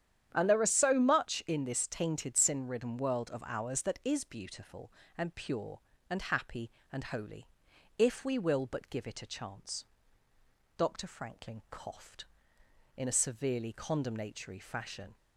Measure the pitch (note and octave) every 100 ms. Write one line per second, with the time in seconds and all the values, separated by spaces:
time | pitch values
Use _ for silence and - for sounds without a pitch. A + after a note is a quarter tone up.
0 | _ _ _ D#3+ F#3 A3 A3 - C#4 C4+
1 | B3+ D#4 - - - D#3 C3 B2 - -
2 | E3 D#3 C3+ - - C#3 B2+ B2 A#2+ A#2+
3 | C3+ B2 A#2 A#2 - A#2 A#2+ C3 - F3
4 | B3+ D4 - A#2 F#2 - - F#2+ F2+ -
5 | - - E3+ - - B2 G#2 G2+ _ _
6 | _ F#3 - C#3+ - B2 A#2 _ _ C3+
7 | B2+ A#2+ G#2+ A2 - _ _ - _ -
8 | A#3+ - C4+ C4 E3 C#3 C3 - - B2+
9 | A2+ - G#2 - G#2 G2 - - - _
10 | _ _ _ _ _ _ _ - E3+ -
11 | F3+ - A#2+ - - A2 _ - - -
12 | - - - _ _ _ - - _ -
13 | B2+ - - A#2 C#3 B2 A2+ - - D#3
14 | B2+ A2 G#2+ - - F#2+ - A#2+ - -
15 | G2 - _